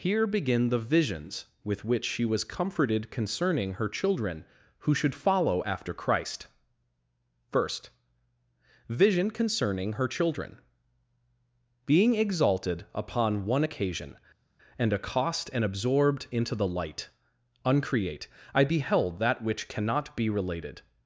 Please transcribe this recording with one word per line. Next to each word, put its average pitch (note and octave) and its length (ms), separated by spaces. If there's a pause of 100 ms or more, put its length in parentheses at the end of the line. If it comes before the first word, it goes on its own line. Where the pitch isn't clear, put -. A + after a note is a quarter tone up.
HERE G#3+ 240
BEGIN B2+ 440
THE A#2+ 100
VISIONS A2+ 640 (180)
WITH G#2 220
WHICH A#2 220
SHE - 180
WAS A2 180
COMFORTED A#2+ 680
CONCERNING A#2 640
HER G#2+ 140
CHILDREN G#2+ 580 (340)
WHO D3+ 160
SHOULD C#3 200
FOLLOW E3 500
AFTER - 280
CHRIST - 540 (1000)
FIRST - 420 (1000)
VISION F3+ 400
CONCERNING G#2+ 640
HER B2+ 140
CHILDREN D#3 500 (1300)
BEING G3+ 300
exalted A#2+ 800
upon G#2+ 500
one C3 180
occasion, F#2 540 (600)
and A2+ 160
accost C3 600
and A#2+ 100
absorbed B2+ 720
into A#2 240
the G#2 100
Light F2 420 (560)
uncreate, B2+ 640 (260)
I C#3 120
beheld C3+ 560
that A#2 240
which A2 240
cannot A2+ 480
be A2+ 120
related. E2+ 540 (220)